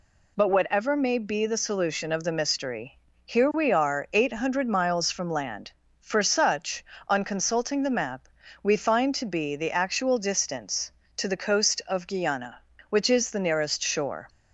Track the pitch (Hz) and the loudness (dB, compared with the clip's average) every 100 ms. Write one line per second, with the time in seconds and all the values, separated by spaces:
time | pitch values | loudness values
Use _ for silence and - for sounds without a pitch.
0 | _ _ _ - 208 196 - 202 240 294 | _ _ _ 2 4 6 4 0 2 2
1 | 254 247 208 208 220 220 - 196 170 156 | 2 0 0 -2 0 0 -2 0 0 -2
2 | 156 160 165 160 151 - 135 117 123 _ | -2 -2 0 0 -2 -2 -4 -6 -10 _
3 | _ _ - 233 269 302 294 175 147 143 | _ _ -2 2 4 4 4 4 2 0
4 | - 208 247 220 262 262 247 196 175 175 | 0 2 2 0 -2 0 0 2 2 0
5 | 165 - 175 156 135 104 101 _ _ _ | -2 -4 -4 -2 -4 -8 -12 _ _ _
6 | - 220 196 - 269 151 - - - - | -2 0 2 2 2 2 -4 -10 -12 -18
7 | - 202 196 196 - 226 240 285 277 233 | -2 0 0 -4 0 -2 0 -2 0 0
8 | 143 131 _ _ - - 202 208 - 226 | -2 -6 _ _ -20 -4 2 2 4 4
9 | 269 269 220 170 147 143 160 175 190 - | 2 0 -4 -2 -2 -2 -2 0 0 0
10 | 262 254 196 190 - 127 101 - - _ | 0 0 0 -2 -4 -6 -6 -6 -6 _
11 | _ - 202 185 - 208 214 - - 185 | _ -8 -4 -4 0 2 2 -2 -4 -6
12 | 180 190 165 135 123 - _ - - 214 | -4 -2 -2 -2 -8 -16 _ -20 -2 0
13 | 208 247 233 208 180 156 151 - - - | 4 2 2 -2 0 2 0 -2 -2 -2
14 | 139 78 - _ _ | -2 -4 -12 _ _